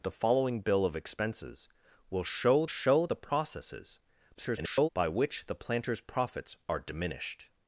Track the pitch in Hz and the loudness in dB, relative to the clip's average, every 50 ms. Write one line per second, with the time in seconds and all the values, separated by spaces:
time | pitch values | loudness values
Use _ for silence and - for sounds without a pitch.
0 | - 95 - - - 113 123 131 135 127 120 110 98 107 101 98 95 90 76 78 | -4 -6 -4 0 2 4 4 4 4 0 -2 -2 2 4 4 4 4 2 0 -2
1 | - - - - 107 110 110 - - 62 60 - - - _ _ _ _ _ _ | -6 -6 -4 -4 -4 -4 -4 -6 -10 -10 -10 -10 -12 -12 _ _ _ _ _ _
2 | _ - 95 92 87 - - - - 123 131 151 160 156 - - - 131 139 156 | _ -4 -4 -2 -2 0 -2 2 4 6 6 6 4 0 -4 0 4 4 6 6
3 | 170 170 - - - - 147 147 156 - - 143 - - - 101 90 - - - | 4 2 -4 -6 -2 -2 -2 0 0 -2 -6 -8 -8 -10 -10 -12 -12 -14 -16 -16
4 | _ _ _ _ _ _ - - - - 117 - 160 - - - 147 160 _ 90 | _ _ _ _ _ _ -16 -8 -4 -4 -4 -2 -2 0 2 2 2 2 _ 2
5 | 87 82 82 107 127 - - - - - 95 - - - 117 117 117 131 117 - | 2 2 2 0 0 0 -2 -8 -6 -8 -10 -10 -4 -2 -2 -2 0 -2 -4 -4
6 | _ - - 127 127 120 - - - - - _ _ - 82 76 71 - 76 80 | _ -6 -2 -2 -2 -2 -4 -10 -10 -10 -18 _ _ -4 -4 -4 -4 -8 -6 -4
7 | 87 82 67 - - - - _ - _ _ _ _ | -4 -4 -4 -6 -8 -10 -10 _ -18 _ _ _ _